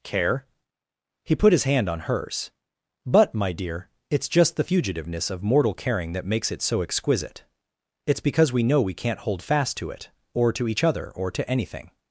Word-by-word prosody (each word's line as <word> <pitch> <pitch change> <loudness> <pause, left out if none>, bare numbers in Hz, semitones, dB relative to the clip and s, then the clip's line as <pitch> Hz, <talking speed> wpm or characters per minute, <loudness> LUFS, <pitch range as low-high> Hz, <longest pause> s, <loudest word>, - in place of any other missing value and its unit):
"Care?" - - -1 0.8
He 160 - +2
put 210 +2 +6
his 165 - +4
hand 135 -6 +2
on 85 -1 -4
hers. - - -3 0.6
"But, 205 - +5
my 100 -4 -1
dear, 85 +1 -7 0.2
it's 145 - 0
just 170 -1 +4
the 150 - +1
fugitiveness 90 - -1
of 95 -2 -7
mortal 130 +8 +3
caring 90 -10 -3
that 95 +1 -5
makes 110 +4 -1
it - - -7
so - - +1
exquisite! - - -1 0.6
It's 145 - +1
because 150 -1 +3
we 125 -1 +2
know 140 +5 +4
we 95 -7 -1
can't 115 +6 -4
hold 100 -6 -4
fast 145 +1 0
to - - -6
it, - - -12 0.2
or 120 -1 +3
to 120 0 -2
each 110 +8 -1
other, 165 -2 +1
or 95 0 -4
to - - -4
anything..." 130 -3 -4
120 Hz, 195 wpm, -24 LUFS, 95-145 Hz, 0.8 s, put